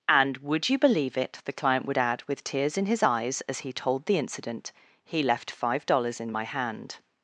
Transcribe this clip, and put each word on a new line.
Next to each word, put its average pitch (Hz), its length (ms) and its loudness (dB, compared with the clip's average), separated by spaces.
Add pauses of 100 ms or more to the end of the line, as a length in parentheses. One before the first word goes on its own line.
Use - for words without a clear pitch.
"And 139 280 4
would 143 300 -2
you 262 120 2
believe 170 360 4
it," - 300 -2
the 139 80 -6
client 131 320 2
would 135 120 0
add, 123 260 0
with - 200 -6
tears 143 320 0
in 196 120 0
his 220 160 2
eyes, 123 380 0
as - 180 -6
he 131 120 -6
told 131 360 -2
the 202 100 4
incident, 117 540 -6 (340)
"He 160 160 -2
left 123 300 0
five 127 340 -2
dollars 120 340 2
in 117 140 -6
my 110 120 -4
hand." 110 560 -6 (240)